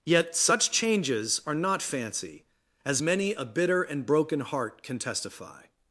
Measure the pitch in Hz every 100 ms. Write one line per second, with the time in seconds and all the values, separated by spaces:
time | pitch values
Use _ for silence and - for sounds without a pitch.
0 | - 165 165 - - 226 - - 226 214
1 | 143 113 110 - - 151 185 190 - 139
2 | 110 - 85 76 _ _ _ _ 139 135
3 | 156 190 196 208 123 110 175 180 180 143
4 | 123 151 156 151 123 143 113 - - 127
5 | 127 - 98 - 80 71 - _ _